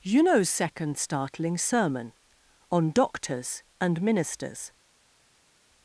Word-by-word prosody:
JUNO'S 235 - +5
SECOND 160 -4 -1
STARTLING 160 +4 -3
SERMON 145 - +1 0.6
ON 165 -2 +3
DOCTORS 135 - -1 0.2
AND 175 -1 +1
MINISTERS. 205 -7 -2
170 Hz, 80 wpm, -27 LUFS, 145-205 Hz, 0.6 s, JUNO'S